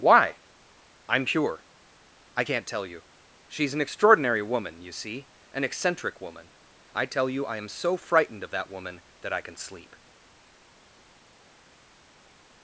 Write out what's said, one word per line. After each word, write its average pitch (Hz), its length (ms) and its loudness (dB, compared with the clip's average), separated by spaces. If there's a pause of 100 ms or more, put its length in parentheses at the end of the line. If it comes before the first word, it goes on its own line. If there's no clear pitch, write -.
Why? 139 360 8 (680)
I'm 127 180 2
pure 123 380 0 (720)
I 123 80 0
can't 123 240 -2
tell 101 220 -6
you. 85 160 -14 (460)
She's 143 240 -2
an 151 80 -4
extraordinary 143 600 4
woman, 104 400 -4
you 90 120 -14
see, 117 340 -10 (240)
an 139 140 -4
eccentric - 560 -4
woman; 85 300 -14 (440)
I 120 100 0
tell 131 240 -2
you 135 160 -4
I 110 120 -6
am 107 100 -8
so 175 300 -2
frightened 151 480 2
of 87 80 -12
that 95 180 -4
woman 92 320 -10 (200)
that 98 120 -4
I 90 80 -2
can 85 160 -16
sleep. - 380 -16 (2750)